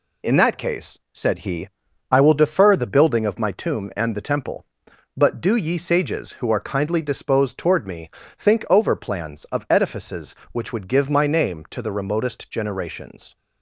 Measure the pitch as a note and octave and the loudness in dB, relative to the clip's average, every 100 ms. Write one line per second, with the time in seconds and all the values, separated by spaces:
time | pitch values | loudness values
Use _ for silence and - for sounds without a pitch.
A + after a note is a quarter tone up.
0 | _ _ - C#3 A#3 - F#2+ C2+ - - | _ _ 0 2 2 0 -6 -6 -10 -18
1 | _ - B2 F#2 G2+ E2+ F2+ _ _ _ | _ -4 -2 -2 -4 -6 -8 _ _ _
2 | _ C3 C#3+ D3 D3 - G#3 F#3 A#2 C3 | _ 6 6 6 2 6 4 4 2 4
3 | D#3 A#2 G#2+ G2 G#2+ F#2 E3+ B2+ G2 - | 4 2 -2 -2 -4 -4 -4 -4 -6 -4
4 | A#2 G#2 - C#3+ - - _ _ _ _ | -2 -4 -2 -4 -4 -10 _ _ _ _
5 | _ - C#3 A#2+ E3+ A#3 D#3+ E3+ - E3+ | _ 2 2 2 0 0 -2 -4 0 0
6 | C#3 E2+ A1+ - A#2 G#2+ - C3+ D3 E3+ | 0 -6 -6 -6 0 0 0 -2 0 -2
7 | D3+ C3+ - C3+ C3+ - E3+ F3+ G2+ E2+ | -2 -6 2 2 2 0 0 0 -2 -10
8 | D#2+ - - _ - A3 - G3 F#3+ G#2 | -12 -18 -20 _ 2 2 4 2 4 -2
9 | - F#2+ D#2+ D2 - B2 - F#3+ G#3 G2 | -2 -4 -4 -10 -6 -6 0 0 0 -4
10 | - F2+ D2 - - A#2 A#2+ A2+ F#2+ C3+ | -8 -10 -10 -18 -8 -6 -4 -6 0 0
11 | C#3 D3 D3 D#3+ A#2 D#2+ - - A2 G2+ | 2 0 2 0 0 -4 -10 -8 -4 -4
12 | G2 G#2+ B2 - - A#2 G#2+ F#2 F2 - | -2 -2 -2 -6 -8 -4 -4 -4 -6 -8
13 | D2+ - - _ _ _ | -14 -14 -18 _ _ _